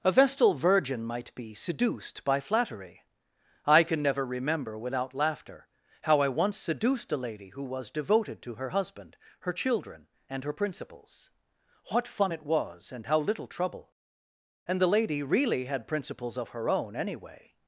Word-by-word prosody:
A 185 - +5
vestal 260 - +7
virgin 140 -6 +2
might 120 +1 -6
be 115 -3 -10
seduced 180 - 0
by 135 0 +3
flattery. 140 - -2 0.6
I 155 +3 +9
can 160 -2 -2
never 140 -1 +1
remember 125 -1 -3
without 125 +3 -4
laughter 150 +1 -3 0.3
how 155 -2 +4
I 140 - +3
once 200 +10 +2
seduced 235 +9 +2
a 150 - +1
lady 110 -6 -8
who 140 +9 -9
was 130 -3 -4
devoted 205 +9 0
to 120 -2 -9
her 130 +2 -6
husband, 195 0 -3 0.3
her 180 - -3
children, 235 +5 -2 0.2
and 135 0 -6
her 150 +1 -3
principles. 200 +3 -6 0.6
What 240 0 +1
fun 200 -6 0
it 160 -2 -6
was 145 - -1
and 115 -3 -11
how 155 +2 +4
little 210 +9 -2
trouble! 180 +1 -4 0.7
And 185 0 -2
the 185 - +6
lady 200 -6 +2
really 145 - +1
had 130 -3 -5
principles 125 -5 -2
of 125 - -5
her 115 -1 -4
own, - - -1
anyway. - - -8
150 Hz, 165 wpm, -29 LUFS, 125-190 Hz, 0.7 s, I